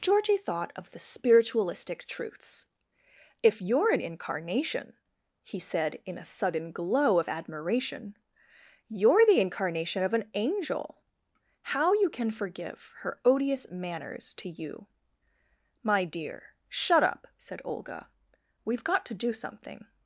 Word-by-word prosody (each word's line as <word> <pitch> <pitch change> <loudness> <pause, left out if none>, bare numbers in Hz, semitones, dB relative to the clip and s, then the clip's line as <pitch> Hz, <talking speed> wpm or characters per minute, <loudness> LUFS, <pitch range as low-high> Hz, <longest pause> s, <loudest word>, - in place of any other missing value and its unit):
Georgie 415 +2 +4
thought 395 - -5
of - - -13
the - - -13
spiritualistic 230 - +3
truths. 455 -2 -4 0.8
"If 455 - +5
you're 260 - +3
an - - +2
incarnation," 175 - -3 0.5
he 195 - -8
said 165 -4 -2
in 185 - -7
a - - -10
sudden 165 -4 -2
glow 185 - +3
of 165 - -2
admiration, 200 - -3 0.7
"you're 220 - +6
the 415 - +8
incarnation 180 -1 -1
of 190 +4 +1
an 220 -2 -2
angel. 305 - -3 0.6
How 310 +7 +2
you 410 -3 +4
can 235 -7 -3
forgive 200 -4 -8
her - - -7
odious 275 +1 +3
manners 180 +8 -7
to 185 - -6
you" 160 +3 -10 1.0
"My 205 -4 +3
dear, 165 -2 -8
shut 335 -3 +5
up," - - 0
said - - -8
Olga. - - -8 0.6
"We've 235 +2 -2
got 380 +3 +1
to 235 - -7
do 235 +4 -1
something. 225 - -8
225 Hz, 130 wpm, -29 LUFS, 180-290 Hz, 1.0 s, the